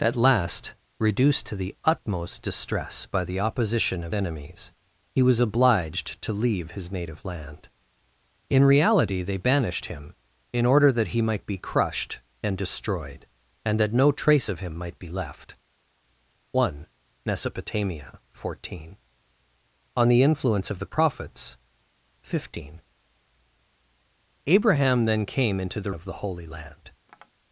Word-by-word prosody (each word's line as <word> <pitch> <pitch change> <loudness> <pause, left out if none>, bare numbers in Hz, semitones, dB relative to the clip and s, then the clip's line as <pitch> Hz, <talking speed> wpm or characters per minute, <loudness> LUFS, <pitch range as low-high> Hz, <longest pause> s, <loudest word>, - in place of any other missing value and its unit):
At 115 +3 +2
last, 115 -7 +3 0.3
reduced 120 +6 +3
to - - -3
the 95 0 -5
utmost 100 - -1
distress - - -1
by 95 -2 -1
the 90 +2 -4
opposition 110 -4 0
of 85 +5 -5
enemies, 85 -8 -4 0.4
he 130 - +2
was 125 -2 +5
obliged 110 -8 +2
to - - -1
leave 100 -6 -1
his 90 0 -8
native 85 -5 -7
land. 75 -6 -10 0.8
In 135 0 +6
reality 140 - +5
they 95 +2 -3
banished 125 -1 +1
him 70 0 -11 0.4
in 120 -1 +1
order 145 +3 +7
that 115 -3 0
he 115 - 0
might 110 -2 -1
be 100 -2 -5
crushed - - -1 0.2
and 95 -2 -2
destroyed, 95 -1 -3 0.4
and 110 0 0
that 105 0 +2
no 135 +4 +6
trace 145 -3 +4
of 95 -4 -1
him 85 -3 -7
might 85 0 -9
be 90 - -10
left. 85 -3 -8 1.0
One 75 +2 0 0.4
Mesopotamia, 95 -8 -3
fourteen 80 -2 -9 1.0
ON 120 -1 +5
THE 120 +1 +6
INFLUENCE 130 -10 +2
OF 100 - -5
THE 100 - -6
PROPHETS 160 -3 -1 0.7
fifteen 80 +1 -7 1.7
Abraham 145 - +4
then 110 -1 +1
came 105 -4 0
into 95 +2 -4
the 100 - -4
of 85 0 -11
the 95 - -9
Holy 90 -4 -6
Land. 80 -1 -14
105 Hz, 135 wpm, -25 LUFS, 90-125 Hz, 1.7 s, order